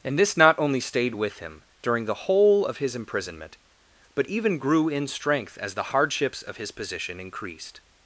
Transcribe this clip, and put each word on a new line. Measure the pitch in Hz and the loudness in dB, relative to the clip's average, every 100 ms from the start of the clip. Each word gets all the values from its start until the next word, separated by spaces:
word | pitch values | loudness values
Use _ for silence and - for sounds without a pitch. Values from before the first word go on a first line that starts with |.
And | 131 143 | -2 2
this | 202 - | 2 6
not | 156 156 | 6 6
only | 147 131 | 0 0
stayed | - 127 123 | 0 0 0
with | 107 104 - | 0 -2 -2
him | 85 78 _ _ | -14 -16 _ _
during | 120 117 | -2 0
the | 110 104 - | 0 -4 2
whole | 190 208 202 | 6 8 6
of | 190 123 | 2 -2
his | 139 | -4
imprisonment, | 120 110 104 90 82 78 - _ _ _ _ _ | -4 -4 -4 -4 -10 -16 -18 _ _ _ _ _
but | - 135 | -4 -2
even | 208 220 165 | 0 0 0
grew | 135 160 156 | 2 2 2
in | 143 139 | -2 -4
strength | - 147 147 101 - | -4 0 0 -2 -8
as | 101 | -8
the | 104 95 | -6 0
hardships | 135 147 - 135 - | 2 2 0 -2 -4
of | - - | -12 -10
his | 104 | -10
position | - 101 87 - 90 | -8 -8 -8 -8 -10
increased. | 92 - 98 80 - - _ _ | -12 -10 -10 -12 -16 -18 _ _